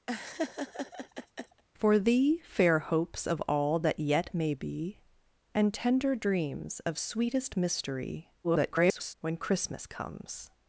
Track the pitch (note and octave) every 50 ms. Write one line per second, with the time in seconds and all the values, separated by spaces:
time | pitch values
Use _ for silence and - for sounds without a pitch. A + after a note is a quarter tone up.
0 | _ - A#3+ - - - - - D#4+ - - - C#4 - - - C4+ - - -
1 | C4 - _ - - _ _ - A#3+ _ _ _ _ _ _ - - G#3+ G#3 G#3+
2 | F#3+ A#3 A#3+ B3 C4+ C#4+ D#4+ E4+ - - - - F#3 E3+ E3 D#3 - - E3 D#3+
3 | E3+ - - - - - E3+ D3+ - - D3 D3 C#3+ D3 D#3 E3 D3+ D#3+ - -
4 | D3+ D3 D3 D#3+ F3 - - E3 D#3+ D#3 D3 C3+ D#3 D3 D3 D3 D#3+ F#3 G#3 -
5 | _ _ _ _ _ _ _ _ _ _ _ G#3+ G#3 G#3+ G3+ - - B3 B3+ C4
6 | C#4+ C4+ C4+ A3 - G3+ F#3+ F3+ D#3+ C#3+ C3 - - D#3 - - - E3 D#3 -
7 | - - - A3 A#3+ A#3 - C4 B3+ - - F#3 F3+ F3 - - - - C3+ C3
8 | - - D3+ D#3 - _ _ _ _ E3+ E3 E3 C#3 - - E3 F3 F#3 - -
9 | - - - _ - D#3+ E3 E3+ - - G3 F#3 - - E3 - - - - -
10 | - - - - - - - - - - _ _ _